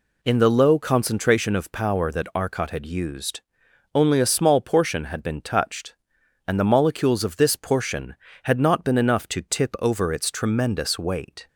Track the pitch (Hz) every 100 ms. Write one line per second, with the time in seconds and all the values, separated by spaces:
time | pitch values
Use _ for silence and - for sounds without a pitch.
0 | _ _ - 120 113 117 143 156 - 127
1 | - 110 - 113 - 101 - - 110 95
2 | 80 80 82 95 95 - 78 80 76 90
3 | 85 67 - - _ _ _ _ _ 143
4 | 151 143 123 - 165 143 - 165 165 82
5 | 73 80 82 76 - 110 - - - _
6 | _ _ _ _ - 98 101 123 156 -
7 | 135 117 101 - 147 - - 135 - 73
8 | 65 - - - - 123 151 170 131 127
9 | 120 117 - 95 - - 135 - 117 113
10 | 87 80 - - 110 110 123 87 73 -
11 | 87 90 - - -